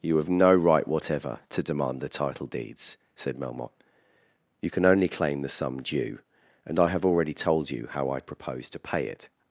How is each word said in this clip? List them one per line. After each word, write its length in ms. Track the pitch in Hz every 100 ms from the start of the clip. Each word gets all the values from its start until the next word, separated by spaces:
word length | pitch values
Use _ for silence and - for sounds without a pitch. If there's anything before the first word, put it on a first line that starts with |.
"You 160 | 82 78
have 120 | 78
no 240 | 90 92
right 340 | 92 82 78 -
whatever 520 | 78 - 73 69 57 _
to 140 | -
demand 380 | 85 73 67 65
the 80 | 69
title 380 | - 71 67 67
deeds," 500 | 67 55 60 - - _
said 220 | - 69 64
Melmotte. 340 | 64 62 60 _ _ _ _ _ _ _ _ _
"You 100 | 87
can 160 | -
only 220 | 92 95 92
claim 340 | - 78 71
the 80 | 69
sum 320 | - 69 65
due, 380 | 64 71 57 53 _ _ _ _
and 140 | - 82
I 100 | 85
have 160 | 90
already 280 | 92 85 78
told 360 | 71 87 80 71
you 180 | 64 58
how 180 | 71 67
I 100 | 67
propose 500 | - 73 - 65 -
to 80 | -
pay 280 | - 82 57
it." 220 | - - _ _